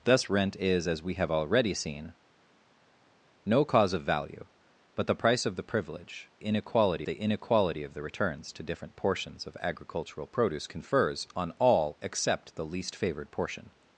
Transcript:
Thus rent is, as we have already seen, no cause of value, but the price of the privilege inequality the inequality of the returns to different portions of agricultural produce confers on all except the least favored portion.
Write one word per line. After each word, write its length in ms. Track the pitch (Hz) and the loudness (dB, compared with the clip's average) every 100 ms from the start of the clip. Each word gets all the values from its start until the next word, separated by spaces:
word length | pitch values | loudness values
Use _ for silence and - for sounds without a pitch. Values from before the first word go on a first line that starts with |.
Thus 260 | - 127 - | 6 4 4
rent 260 | 101 98 | 2 2
is, 320 | 98 95 90 85 | 2 2 2 2
as 160 | 80 | -2
we 100 | 87 | -4
have 140 | 90 82 | -2 2
already 440 | 80 76 113 113 | 2 4 2 2
seen, 400 | - 80 73 80 - _ _ _ _ _ _ _ _ _ _ _ _ | -2 -6 -8 -12 -16 _ _ _ _ _ _ _ _ _ _ _ _
no 200 | 101 120 | 2 4
cause 280 | 151 120 101 | 6 6 4
of 100 | 90 | 2
value, 440 | 71 76 76 - - _ _ _ _ | 0 -2 -2 -12 -18 _ _ _ _
but 120 | - 117 | -4 -2
the 80 | |
price 300 | - 117 123 | 2 4 4
of 120 | 117 92 | 0 -4
the 60 | |
privilege 680 | - 110 78 80 85 - - _ | -4 -4 -4 -12 -12 -16 -18 _
inequality 640 | 107 107 - 117 101 80 | -2 -2 2 4 4 2
the 140 | 78 80 | -2 -2
inequality 640 | 107 104 - 113 92 78 | -2 -2 2 4 4 0
of 120 | 71 | -6
the 80 | 76 | -8
returns 500 | 73 - 101 73 80 | -10 -2 -2 -2 -12
to 100 | - | -12
different 320 | 82 82 80 | -8 -8 -10
portions 520 | - 101 92 - 76 - | -2 0 0 -4 -12 -14
of 100 | - | -6
agricultural 640 | 90 80 76 85 76 - 71 | -6 -6 -6 -8 -6 -10 -6
produce 400 | - 110 76 - | 0 0 -2 -8
confers 600 | 82 - 139 87 71 - | -12 -2 2 2 -2 -8
on 180 | - 87 - | -6 -6 2
all 380 | 127 98 76 - | 4 4 2 -4
except 540 | - - - 92 - - | -8 -4 -2 -2 -6 -10
the 100 | 80 | -6
least 280 | 90 92 | -6 -8
favored 380 | - 98 71 73 | -4 -4 -4 -8
portion. 380 | - 85 - - _ _ | -6 -6 -6 -16 _ _